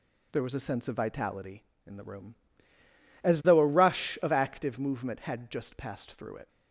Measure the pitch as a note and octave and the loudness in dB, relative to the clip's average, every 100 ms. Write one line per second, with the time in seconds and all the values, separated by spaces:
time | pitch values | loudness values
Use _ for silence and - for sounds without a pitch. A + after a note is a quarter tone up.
0 | _ _ _ D#3 B2+ C3 - B2 - A#2+ | _ _ _ -4 -2 -4 -4 -4 -4 -2
1 | A2 C#3 G#2 G2 F#2+ G2 _ _ - G2+ | -4 -2 -4 -6 -12 -16 _ _ -18 -16
2 | G2+ G2 G2 A2+ _ _ _ _ _ _ | -14 -14 -16 -20 _ _ _ _ _ _
3 | _ _ F#3 E3 E3+ E3 D3 D3+ F#3 - | _ _ 2 4 8 8 8 6 6 4
4 | - - D#3+ D3 C3+ - C#3+ A#2 C#3 B2+ | -6 -4 0 2 0 -2 -6 -4 -4 -4
5 | B2+ G#2+ - A#2+ A#2+ B2+ - - B2 G2 | -6 -8 -8 -8 -8 -10 -10 -12 -10 -10
6 | - - G#2 - - _ _ | -16 -14 -14 -14 -18 _ _